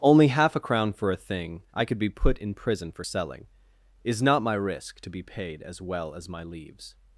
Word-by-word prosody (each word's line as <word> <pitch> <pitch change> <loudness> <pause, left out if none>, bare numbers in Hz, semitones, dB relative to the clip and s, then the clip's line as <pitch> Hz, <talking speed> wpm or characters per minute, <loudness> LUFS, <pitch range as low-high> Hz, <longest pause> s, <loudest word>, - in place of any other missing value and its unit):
"Only 150 +2 +10
half 155 +4 +4
a - - +2
crown 110 -3 +1
for 100 -1 0
a - - 0
thing 85 -3 -7
I 115 - +1
could 115 -1 -3
be 105 -1 +1
put 130 +6 -1
in 105 -1 -5
prison 95 -5 -3
for - - -11
selling. - - -5 0.6
Is 120 +1 -1
not 140 +2 +6
my 110 -1 0
risk 100 -1 -5
to - - -12
be 90 0 -9
paid 85 -5 -10
as 90 +1 -13
well 90 -4 -6
as 85 +1 -13
my 85 -2 -10
leaves?" 85 -1 -15
100 Hz, 225 wpm, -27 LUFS, 90-120 Hz, 0.6 s, Only